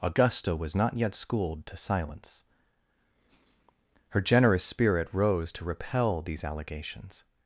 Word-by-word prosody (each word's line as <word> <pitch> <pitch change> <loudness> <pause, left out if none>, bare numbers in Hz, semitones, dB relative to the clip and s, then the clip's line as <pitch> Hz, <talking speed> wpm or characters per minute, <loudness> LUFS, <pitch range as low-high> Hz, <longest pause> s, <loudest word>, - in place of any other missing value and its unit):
Augusta 125 -8 +2
was 80 0 -5
not 110 +5 +1
yet 115 -4 -1
schooled 85 -11 -1
to 95 - -11
silence; 85 -7 -3 1.7
her - - 0
generous 115 -2 +5
spirit 100 -9 +2
rose 95 -4 +1
to - - -11
repel 105 +2 -2
these 80 -1 -7
allegations. 75 0 -9
95 Hz, 120 wpm, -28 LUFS, 80-110 Hz, 1.7 s, generous